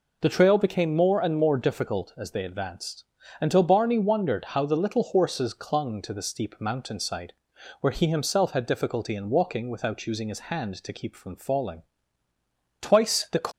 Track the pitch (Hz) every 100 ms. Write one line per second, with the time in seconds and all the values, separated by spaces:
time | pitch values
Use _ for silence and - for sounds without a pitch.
0 | _ _ - - 185 202 196 - 165 156
1 | 180 196 180 156 156 139 135 - - 101
2 | 87 - 98 107 92 95 95 90 - -
3 | _ _ - - 156 180 170 196 233 233
4 | 196 220 175 98 - 139 147 151 208 254
5 | - 185 170 - 120 - - 151 139 104
6 | - 104 - - 107 - 107 131 - 110
7 | - 87 87 _ _ _ - - 139 -
8 | 160 160 135 196 185 135 117 131 127 117
9 | 104 104 101 143 180 117 123 113 117 107
10 | - 110 110 98 - 170 110 90 - -
11 | - - - 87 - 139 123 82 _ _
12 | _ _ _ _ _ _ _ _ - 214
13 | 220 - - 165 -